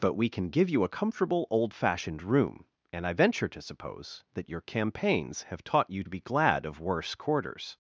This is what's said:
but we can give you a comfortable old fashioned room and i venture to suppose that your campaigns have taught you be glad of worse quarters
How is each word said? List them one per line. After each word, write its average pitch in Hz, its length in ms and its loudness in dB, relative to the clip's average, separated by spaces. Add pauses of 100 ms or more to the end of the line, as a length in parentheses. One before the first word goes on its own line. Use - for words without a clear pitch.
but 95 140 4
we 113 140 2
can 92 200 -2
give 165 180 4
you 139 160 4
a 92 60 2
comfortable 175 600 0
old 113 240 2
fashioned 85 500 -2
room 104 420 2 (260)
and 85 140 -4
i 87 60 2
venture 151 380 2
to 85 120 -12
suppose - 640 -12 (100)
that 92 140 -8
your 82 140 -6
campaigns 107 840 -2
have - 200 -10
taught - 260 2
you 95 180 -4
be 87 140 -8
glad 117 440 2
of 76 140 -8
worse 82 340 -2
quarters - 640 -4 (180)